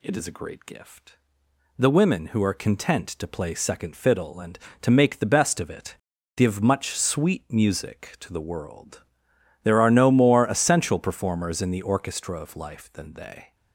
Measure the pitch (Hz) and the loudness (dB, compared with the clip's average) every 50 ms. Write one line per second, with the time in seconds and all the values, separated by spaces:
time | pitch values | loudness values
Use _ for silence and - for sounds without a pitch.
0 | - 107 95 87 85 85 80 - 82 80 - - _ - - - - - - - | -8 -8 -8 -6 -8 -10 -12 -12 -12 -12 -12 -16 _ -20 -20 -20 -20 -20 -20 -20
1 | _ - _ _ _ _ _ _ _ _ _ _ _ _ _ - 123 135 143 175 | _ -20 _ _ _ _ _ _ _ _ _ _ _ _ _ 0 2 4 4 4
2 | 214 185 113 85 80 - - 110 98 98 95 _ - 107 104 - - - 85 90 | 4 4 2 -2 -4 -6 -2 0 0 0 -2 _ 0 -2 -2 0 0 -2 -2 -2
3 | 90 - - _ - - - - 92 85 - - - - 92 - - 80 73 - | -4 -8 -12 _ -12 -12 -8 -8 -6 -6 -6 -6 -6 -6 -6 -6 -10 -12 -12 -2
4 | - 127 127 104 82 76 78 90 87 87 85 - - - - _ - 120 120 139 | 0 0 0 0 -2 -10 -12 -16 -16 -16 -18 -20 -20 -20 -20 _ 0 4 4 4
5 | 143 135 - _ 113 104 135 151 143 - - - 87 - 80 - _ - - _ | 4 2 0 _ 0 2 2 2 2 0 -2 -6 -8 -10 -12 -16 _ -20 -20 _
6 | _ _ _ _ _ _ _ - 123 113 98 101 104 123 135 - - - - - | _ _ _ _ _ _ _ 2 2 2 4 2 2 2 2 2 -2 -10 -6 -4
7 | - - - 147 147 175 185 - _ _ 123 110 107 104 92 - - - - _ | -4 -4 -2 -2 -2 -2 -2 -4 _ _ 0 2 2 2 0 -2 -8 -12 -16 _
8 | - - - _ - - 90 82 78 82 85 80 73 - 55 - - - - - | -20 -20 -20 _ -18 -10 -10 -8 -8 -6 -8 -8 -10 -12 -16 -20 -20 -20 -20 -20
9 | _ _ _ _ _ _ _ _ _ _ _ _ _ 113 110 113 113 113 117 123 | _ _ _ _ _ _ _ _ _ _ _ _ _ 2 4 6 6 6 6 6
10 | 127 135 131 131 123 123 123 120 120 110 110 - - - 170 170 - - 104 85 | 6 6 6 6 6 6 6 4 4 2 0 -2 2 2 2 2 2 0 -4 -2
11 | - 95 - - 104 92 87 85 87 85 82 - 98 92 90 92 95 101 98 95 | -2 -6 -6 -4 -6 -4 -4 -4 -6 -6 -4 -4 -4 -4 -4 -6 -2 -2 -2 -2
12 | - 98 92 - - - 90 80 76 - - 82 78 78 76 - - - _ - | -2 -6 -10 -10 -10 -10 -10 -10 -12 -14 -14 -14 -14 -14 -14 -18 -20 -20 _ -16
13 | 76 78 - - - 55 - - - _ _ _ _ _ | -16 -16 -16 -16 -18 -16 -18 -20 -20 _ _ _ _ _